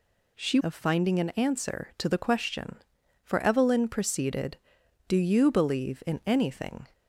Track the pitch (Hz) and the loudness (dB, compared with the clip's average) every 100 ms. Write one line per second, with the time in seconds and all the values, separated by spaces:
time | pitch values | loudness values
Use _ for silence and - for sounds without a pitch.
0 | _ _ _ _ - 262 165 - 160 170 | _ _ _ _ 0 0 0 -2 0 2
1 | 180 185 170 - 262 262 - - - - | 2 0 0 0 -2 -2 -6 -8 -10 -6
2 | 214 180 - 233 - - - - _ _ | -2 0 0 0 -2 -8 -10 -14 _ _
3 | _ _ _ - - 233 254 240 233 - | _ _ _ 0 2 4 4 2 0 -2
4 | 196 - 135 135 139 - _ _ _ _ | -4 -2 -2 -4 -6 -10 _ _ _ _
5 | _ 185 180 214 285 220 147 135 127 131 | _ 0 2 4 4 4 2 0 -4 -6
6 | - 151 - 262 165 - 50 - - _ | -6 -4 0 0 0 -4 -12 -12 -18 _